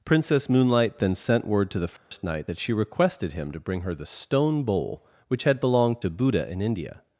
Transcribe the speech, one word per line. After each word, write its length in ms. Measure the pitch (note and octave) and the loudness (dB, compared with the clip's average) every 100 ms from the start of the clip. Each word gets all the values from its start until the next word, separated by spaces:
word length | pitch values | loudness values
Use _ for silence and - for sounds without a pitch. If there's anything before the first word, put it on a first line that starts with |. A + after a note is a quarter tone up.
Princess 460 | - D#3+ D#3 C#3+ - | 2 0 2 0 4
Moonlight 500 | B2+ B2+ A#2+ A#2 - | 4 4 4 2 0
then 160 | F#2+ | -2
sent 300 | F#2+ - A#2 | 0 0 0
word 240 | - G#2 F#2+ | 2 0 0
to 80 | G2 | -2
the 80 | E2+ | -6
First 360 | - _ - | -8 _ -10
Knight 240 | F2+ D#2+ | -6 -6
that 140 | D#2 E2+ | -6 -6
she 140 | - | -4
requested 600 | A2 G#2 - F3+ - F2 | -2 -2 0 0 0 -8
him 180 | D2+ D2 | -6 -8
to 100 | D#2 | -8
bring 200 | - F#2 | -6 -4
her 140 | F2+ | -4
the 120 | D#2+ D2+ | -8 -10
stone 560 | - - C3+ D3+ D3+ | -14 -2 0 0 0
bowl 420 | B2 F#2+ A1+ - _ _ _ | 0 -2 -2 -8 _ _ _
which 160 | B2+ | 0
had 180 | D3+ C3 | 0 2
belonged 400 | B2+ B2 A#2+ A#2 | 2 4 2 0
to 120 | F#2 | -4
Buddha 380 | E2 C3 G2 B1+ | 0 4 4 2
in 140 | F#2 | -4
India. 400 | G#2+ G2+ D2+ - _ | -2 -4 -6 -14 _